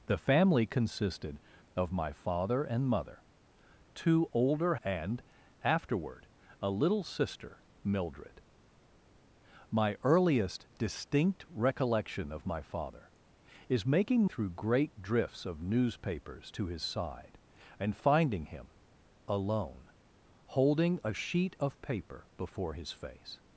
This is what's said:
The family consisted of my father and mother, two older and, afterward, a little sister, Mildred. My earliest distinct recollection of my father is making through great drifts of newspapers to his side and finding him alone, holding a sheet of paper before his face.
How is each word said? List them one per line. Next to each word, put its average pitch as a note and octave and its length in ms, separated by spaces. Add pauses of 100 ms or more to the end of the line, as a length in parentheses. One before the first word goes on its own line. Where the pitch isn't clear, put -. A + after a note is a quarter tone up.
The G2+ 100
family D3 480
consisted G2+ 720 (360)
of F#2 160
my D#2+ 200
father F#2+ 520
and B2+ 240
mother, G#2 360 (720)
two D#3+ 380
older D3+ 520
and, F#2+ 400 (400)
afterward, F#2+ 640 (340)
a G2+ 100
little E3+ 320
sister, - 600 (220)
Mildred. F#2 560 (1300)
My G#2+ 320
earliest C#3+ 640 (120)
distinct D3 720
recollection A2 840
of D#2 140
my E2 160
father - 480 (580)
is A2 160
making G#3 400
through A2 260
great A#2 500
drifts G2+ 460
of D#2+ 160
newspapers G2+ 920
to G#2+ 140
his E2+ 160
side D2 560 (400)
and G2+ 180
finding C#3 500
him B1+ 240 (580)
alone, G2 640 (560)
holding D3+ 580
a G#2+ 100
sheet - 460
of C#3+ 220
paper F2 440 (100)
before F2 380
his F2 160
face. - 500 (160)